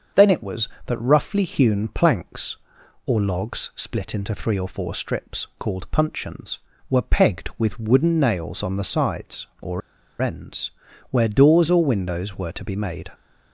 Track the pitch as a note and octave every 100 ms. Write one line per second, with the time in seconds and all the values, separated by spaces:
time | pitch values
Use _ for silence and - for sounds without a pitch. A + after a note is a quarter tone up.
0 | _ - G#3 F3+ G2+ F#2+ - - - A#2
1 | B2 D3 - G3 G3 - B2 G2+ G#2+ -
2 | E3+ G2+ - - - - _ _ - _
3 | - A2+ G2 F2+ A2 - - - - G#2+
4 | - G#2 G2 G2+ A#2 G2+ F#2 - F#2 F2+
5 | - A#2 _ - - _ - F#2+ - -
6 | D#3 - - - - - _ _ - B2+
7 | - - D#3+ F2+ - - A2 - G#2+ C3
8 | E3 E3 C3+ F#2 E2 F2 G2 G2 F#2+ D#3
9 | B2+ E2+ - - - _ F2 F2+ _ _
10 | _ - B2 E2+ F2 - - _ _ -
11 | - B2 A2+ G#2+ C#3+ E3 D#3+ F3 D#3 G#2
12 | F2+ F2 G2 - F2 - G2 G2 G2+ E2
13 | E2+ - _ _ _